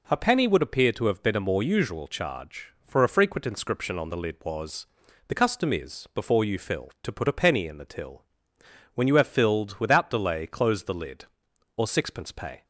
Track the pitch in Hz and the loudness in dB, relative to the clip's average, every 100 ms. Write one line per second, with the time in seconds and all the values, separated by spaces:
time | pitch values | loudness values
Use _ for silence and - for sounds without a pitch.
0 | - 147 - 262 247 190 147 131 127 - | -2 0 4 4 4 4 2 2 2 4
1 | 110 95 113 104 98 95 131 214 127 82 | 0 0 -2 0 0 0 2 0 0 -4
2 | 73 - 80 65 65 - - _ _ 135 | -10 -6 -6 -8 -12 -18 -20 _ _ 2
3 | 123 - 101 - 127 104 - - - 90 | 4 4 2 0 -6 -8 -6 -4 -4 -6
4 | 80 85 85 78 - 78 78 - - _ | -4 -4 -6 -6 -8 -8 -8 -12 -16 _
5 | _ _ _ - 240 - 160 87 67 - | _ _ _ 0 0 0 -2 -2 -4 -16
6 | - - - 113 107 95 - 82 64 _ | -8 -8 2 2 2 -4 -4 -8 -8 _
7 | - - 120 - 180 131 80 73 73 - | -12 -2 -2 2 2 2 -4 -10 -14 -12
8 | 71 65 _ _ _ _ - - _ - | -12 -14 _ _ _ _ -20 -20 _ -2
9 | 127 147 139 - 113 107 101 - 110 151 | 4 4 4 4 4 2 -2 -6 4 4
10 | - 117 92 80 82 - 117 104 - 87 | 4 -2 -2 -2 -6 0 0 0 -4 -8
11 | 76 65 - _ _ _ _ - 113 - | -8 -12 -20 _ _ _ _ -4 0 0
12 | - - 85 - 82 - | -2 -10 -14 -12 -12 -12